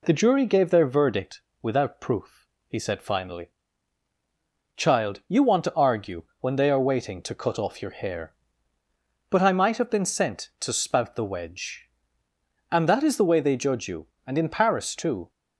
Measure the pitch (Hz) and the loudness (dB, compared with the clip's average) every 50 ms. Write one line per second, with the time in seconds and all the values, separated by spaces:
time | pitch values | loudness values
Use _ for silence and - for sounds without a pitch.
0 | - 185 160 - 208 233 262 277 269 202 202 190 185 165 180 170 160 131 123 147 | 2 0 2 4 4 4 4 2 2 2 4 2 4 6 4 4 4 4 4 2
1 | 147 135 101 101 92 _ - - _ _ _ _ - 113 110 135 143 123 - _ | 2 4 2 -2 -6 _ -18 -20 _ _ _ _ -6 -2 0 0 0 0 -6 _
2 | - - 120 95 - _ _ _ _ _ _ _ _ _ - 110 - - 101 - | -4 -2 -2 -2 -4 _ _ _ _ _ _ _ _ _ -8 -6 -4 -4 -6 -6
3 | - - 104 95 95 92 87 87 85 _ _ _ _ _ _ _ _ _ _ _ | -4 -4 -4 -4 -4 -6 -10 -12 -12 _ _ _ _ _ _ _ _ _ _ _
4 | _ _ _ _ _ _ _ _ _ _ _ _ _ _ _ - - 160 139 117 | _ _ _ _ _ _ _ _ _ _ _ _ _ _ _ -2 2 2 2 2
5 | 110 101 98 - _ _ 170 254 285 247 202 175 - - - 160 143 131 117 107 | 2 -2 -6 -8 _ _ 2 2 4 4 2 2 0 -2 0 2 2 2 2 0
6 | 101 - 90 82 - _ _ _ - 127 135 135 139 143 143 135 131 135 135 123 | -4 -8 -12 -12 -12 _ _ _ -4 -2 0 2 2 2 2 2 2 0 0 -2
7 | - - 95 92 - - 107 - - 123 - - 104 95 - - 101 95 - - | -4 -6 -12 -12 -10 -10 -10 -4 -4 -4 -4 -2 -6 -6 -6 -8 -12 -12 -10 -8
8 | - 98 90 82 80 - _ _ _ _ _ _ _ _ _ _ _ _ _ _ | -8 -6 -6 -8 -10 -12 _ _ _ _ _ _ _ _ _ _ _ _ _ _
9 | _ _ _ _ _ _ - 185 185 196 185 185 185 220 226 - 240 - - 208 | _ _ _ _ _ _ 0 2 4 4 4 2 2 0 0 -2 -4 -2 0 -2
10 | 185 - - - 190 135 95 - - _ _ _ - - 113 - - - - 127 | -2 -2 -2 -2 -2 -2 -4 -8 -16 _ _ _ -8 -6 -4 -4 -4 0 0 0
11 | 120 - _ - 110 98 95 87 85 85 87 - - - - - _ _ _ _ | 0 -2 _ -6 -6 -4 -6 -8 -8 -10 -12 -12 -12 -12 -14 -16 _ _ _ _
12 | _ _ _ _ _ _ _ _ _ _ _ _ _ _ - 170 165 151 202 269 | _ _ _ _ _ _ _ _ _ _ _ _ _ _ 0 2 4 4 2 2
13 | 302 311 247 - 208 165 170 160 139 143 135 123 - 143 131 113 - - 90 78 | 2 0 2 2 2 4 4 4 4 2 0 0 0 -2 -2 -2 -4 -8 -10 -10
14 | - _ _ _ _ 120 135 156 165 160 - - 220 226 175 113 - - - - | -10 _ _ _ _ -4 -2 -2 -2 -2 0 0 0 2 0 -2 -6 -8 -10 -6
15 | - 170 127 92 85 _ _ _ _ _ _ | -4 -4 -4 -4 -8 _ _ _ _ _ _